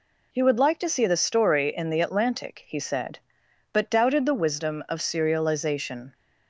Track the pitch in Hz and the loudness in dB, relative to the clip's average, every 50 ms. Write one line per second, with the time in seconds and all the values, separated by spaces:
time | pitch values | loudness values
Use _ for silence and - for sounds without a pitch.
0 | _ _ _ _ _ _ _ 247 262 262 240 214 269 302 330 _ 349 330 - - | _ _ _ _ _ _ _ 2 4 4 4 6 4 2 2 _ -4 -4 0 0
1 | 233 185 180 170 - - - 226 220 185 156 143 139 147 - 180 165 160 160 160 | 2 2 2 0 0 0 2 2 4 4 4 2 2 0 -2 -4 -4 -2 0 0
2 | 170 - 185 196 226 247 240 - - - _ - - - - 147 - - 143 131 | 0 0 0 0 0 0 -2 -4 -10 -12 _ -16 -14 -8 -8 -8 -4 -4 -4 -4
3 | - - - - _ _ _ _ _ _ _ _ _ _ _ 214 - _ - 226 | -4 -6 -10 -16 _ _ _ _ _ _ _ _ _ _ _ -2 0 _ 2 2
4 | 233 262 269 302 254 277 285 220 165 156 139 151 160 156 151 151 - - 165 160 | 2 4 2 2 0 0 0 0 0 -2 -2 -2 -4 -4 -4 -6 -6 -8 -8 -6
5 | - - - 160 156 156 160 160 160 160 156 151 156 156 147 139 - - 131 123 | -6 -6 -2 0 0 2 2 0 0 0 -2 0 -2 -2 -2 -4 -6 -8 -10 -12
6 | 123 131 _ _ _ _ _ _ _ | -12 -16 _ _ _ _ _ _ _